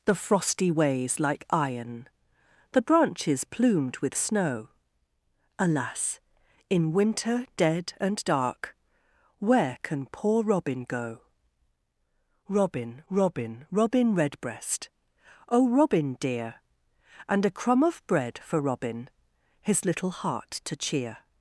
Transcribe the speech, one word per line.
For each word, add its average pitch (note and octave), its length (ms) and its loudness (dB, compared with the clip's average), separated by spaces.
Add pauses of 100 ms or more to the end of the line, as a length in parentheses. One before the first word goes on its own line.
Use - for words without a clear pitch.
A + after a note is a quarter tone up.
The G#3 100 4
frosty - 560 0
ways C#3 480 0
like D3 320 -2
iron, B2 580 -2 (640)
The C4 100 4
branches A3+ 640 2
plumed F#3+ 560 0
with - 180 -4
snow D3+ 520 -2 (880)
Alas! D3+ 600 -2 (520)
in E3 200 2
Winter, A3 540 0 (100)
dead E3+ 440 0
and G3+ 260 -2
dark, C3+ 540 -2 (640)
Where G3+ 420 2
can C#3 240 -6
poor A3 360 0
Robin D#3+ 440 -2
go? A#2 380 -6 (1200)
Robin C#3+ 600 -2
robin, C#3 640 -2
Robin A3+ 420 4
Redbreast, - 760 -4 (580)
Oh, B3 200 4
Robin, F#3+ 520 2
dear! A#2 420 -4 (680)
And G3+ 160 2
a G3+ 60 2
crumb B3 320 2
of E4 240 0
bread C3 320 0
for - 240 -2
Robin, B2 480 -4 (520)
His - 220 0
little F#3 280 -2
heart - 540 -6
to D#3 100 -8
cheer. B2 480 -6 (160)